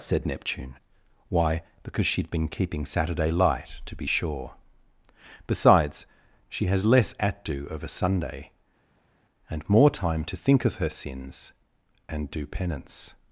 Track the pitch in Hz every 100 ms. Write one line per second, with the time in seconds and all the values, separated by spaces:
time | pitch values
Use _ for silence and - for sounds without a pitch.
0 | - 80 67 69 - - 65 - _ _
1 | _ _ _ 90 80 82 - _ - -
2 | 101 - 82 80 80 - 92 78 71 87
3 | 80 80 80 85 90 65 - - - -
4 | 73 - 82 71 64 - _ _ _ _
5 | - _ - - - 104 131 92 76 -
6 | - _ _ _ _ - 90 95 104 110
7 | 104 - 101 - - 69 71 78 80 -
8 | 92 95 69 67 - _ _ _ _ _
9 | _ _ _ _ _ 78 - 104 143 -
10 | 87 80 78 - - 135 113 - 80 -
11 | 73 67 67 - - _ _ _ _ _
12 | - 78 76 78 71 - 90 71 - -
13 | - - _